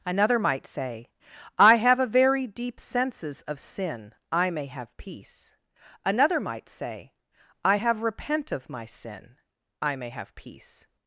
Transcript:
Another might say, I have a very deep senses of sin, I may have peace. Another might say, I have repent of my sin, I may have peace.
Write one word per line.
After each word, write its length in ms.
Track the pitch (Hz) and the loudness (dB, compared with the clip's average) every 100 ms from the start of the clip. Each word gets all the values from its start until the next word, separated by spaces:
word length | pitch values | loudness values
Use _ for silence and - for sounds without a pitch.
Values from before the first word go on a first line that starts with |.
Another 340 | - 185 214 240 | -2 2 4 4
might 260 | 185 135 | 2 0
say, 460 | - - 131 113 120 _ - - - - | -4 -6 -4 -6 -14 _ -20 -20 -12 6
I 180 | 208 | 8
have 240 | 233 240 254 | 8 6 4
a 60 | |
very 420 | 247 247 262 269 254 | 4 6 6 4 -2
deep 320 | 196 247 - | -6 -6 -4
senses 640 | - 240 262 - 151 139 | -2 0 -2 -4 -6 -6
of 160 | - 147 | -6 -4
sin, 560 | - - 185 117 107 _ _ | -4 -2 -4 -4 -10 _ _
I 180 | 170 180 | 0 0
may 160 | 165 | -2
have 320 | 139 135 120 - | -6 -10 -12 -12
peace. 600 | 196 123 - - - _ _ _ - - | -12 -12 -12 -12 -12 _ _ _ -20 -6
Another 360 | 190 208 302 330 | -2 4 4 4
might 280 | 170 117 - | -2 -6 -8
say, 460 | - 127 107 120 _ _ _ _ _ | -8 -6 -8 -14 _ _ _ _ _
I 120 | 180 | 0
have 280 | 202 233 220 | 2 2 0
repent 500 | 226 214 - 302 - | -2 -4 -4 -4 -2
of 180 | 139 - | -6 -6
my 160 | 131 113 | -10 -8
sin, 520 | - 113 104 - _ _ _ _ _ | -10 -10 -12 -16 _ _ _ _ _
I 140 | 147 139 | -4 -4
may 140 | 120 | -6
have 260 | 123 101 - | -8 -10 -12
peace. 520 | 127 82 - - - _ | -16 -16 -14 -14 -16 _